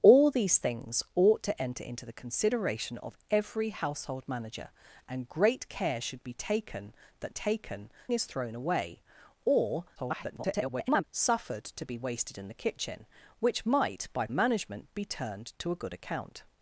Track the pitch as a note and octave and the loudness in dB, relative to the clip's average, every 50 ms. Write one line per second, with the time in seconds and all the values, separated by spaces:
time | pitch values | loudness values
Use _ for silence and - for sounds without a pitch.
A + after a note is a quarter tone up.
0 | - G3 B3 C#4 D4 D4 - C4 G#3 F#3 - - - C3 A#2+ A2+ - A2+ A2+ - | 12 12 12 12 10 6 4 2 2 2 2 2 2 0 -2 -2 -8 -6 -6 -6
1 | - _ _ F#3 F3+ G#3 G#3+ - - - - - C3+ B2 B2 - - - A#2+ - | -6 _ _ 6 6 6 6 4 0 -6 -4 -2 -4 -4 -4 -6 -8 -10 -10 -10
2 | B2 A#2 - - - A#2+ - - - G#3+ B3 A#3 G3+ C#3+ A2 G#2+ - - B2 A2 | -10 -12 -14 -10 -10 -8 -4 0 0 0 0 2 0 -2 -2 -2 -6 -8 -8 -10
3 | - A2+ - _ _ _ G#3+ G#3 G#3 - - A3 A3 A3 F#3+ - - D3 D3 - | -10 -12 -14 _ _ _ 0 0 0 0 -4 -4 -4 -4 -2 -2 -4 -4 -4 -6
4 | - - C3 C3 - - C3 A#2+ A2+ A2 - - - - _ _ - - - - | -6 -6 -8 -6 -6 -6 -6 -6 -6 -8 -10 -12 -12 -14 _ _ -20 -20 -20 -20
5 | _ - B2+ C3 B2 - - D#3 F#3+ A3+ C4 - - _ - - G3 D#3+ B2+ A#2 | _ -8 -6 -6 -6 -6 0 2 4 4 2 0 -10 _ -6 -4 -2 -2 -2 -2
6 | - - - B2+ _ B2 A#2+ - - - G#3+ A3 A3 - - G2+ G2+ G#2 - _ | -6 -8 -10 -10 _ -12 -12 -10 -4 -2 -2 -2 -2 -6 -10 -10 -10 -12 -16 _
7 | - - _ _ - - - - - G#3 A3 A3 - - G#2 G2 G#2 - - - | -20 -20 _ _ -12 -10 -10 -4 -2 -2 -2 -2 -4 -10 -10 -10 -10 -16 -18 -18
8 | - - A#3+ A#3 - - - C#3 B2 A#2 A2+ A#2+ B2+ D#3+ F3+ C#3+ F#2 F2 E2+ - | -4 -4 -2 -2 -2 -4 -4 -6 -4 -4 -6 -4 -2 0 0 0 -2 -4 -10 -16
9 | _ _ - - - - _ _ _ B3 C#4+ A#3 B2+ G2+ A#2 E3 F3+ - _ - | _ _ -20 -20 -20 -20 _ _ _ 4 4 4 4 2 -2 -4 -6 -8 _ -8
10 | C3+ B2 - - - - - - A#2 A2+ - - - - A#2+ B2+ - - C#4 - | -4 -4 -4 -4 -6 -8 -8 -2 -4 -2 -2 0 -2 -2 -2 -2 0 2 0 0
11 | - _ - - - - A#3 A3+ - - A#2 G#2+ - - - - D3+ - B2 A#2 | 0 _ -4 -2 2 2 2 0 0 -6 -8 -8 -8 -12 -10 -10 -8 -6 -6 -4
12 | B2 B2+ A#2+ A2+ - - - G#2 G2 G2 - - - - - - - - F#2 - | -4 -4 -2 -4 -6 -8 -6 -10 -10 -10 -12 -4 -4 -4 -2 -2 -8 -8 -8 -10
13 | - _ - - - - - _ G#3+ B3 A#3 - - A3 C4 C#4+ G#3+ G2 G2 - | -14 _ -20 -20 -20 -20 -8 _ 0 0 0 0 0 2 2 2 2 0 -2 -8
14 | - - - B2+ A2+ G#2 A#2 E3 G#3 B3+ A#3+ G3+ - - G#2 G#2 - - _ G#3 | -12 -6 -4 -4 -4 -2 0 2 2 2 2 0 -2 -6 -10 -10 -10 -10 _ -8
15 | G3+ - - - C#3 A2+ G2+ G2+ A2+ - - _ - F3 F3 F3 - G2 - - | -6 -6 -6 -6 -6 -6 -6 -8 -12 -14 -14 _ -4 -4 -4 -2 -4 -8 -8 -10
16 | - - F3+ C3+ - - - - - - _ _ | -8 -6 -6 -6 -6 -8 -14 -18 -20 -20 _ _